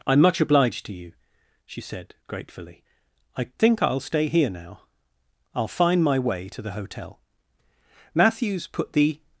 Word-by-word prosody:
"I'm 135 +2 +6
much 180 -1 +5
obliged 145 -5 +3
to 105 - -8
you," 90 -2 -13 0.5
she - - -11
said - - -11
gratefully. - - -12 0.5
"I 125 - -3
think 225 0 +4
I'll 130 - +1
stay 155 +2 -1
here 160 -3 +3
now. 85 -2 -13 0.7
I'll 110 - -3
find 175 +3 +3
my 140 -4 +2
way 95 -8 -3
to - - -11
the 110 - -7
hotel." 100 0 -10 1.0
Matthews 205 0 +2
put - - -6
the 150 0 +2
145 Hz, 155 wpm, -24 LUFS, 110-170 Hz, 1.0 s, I'm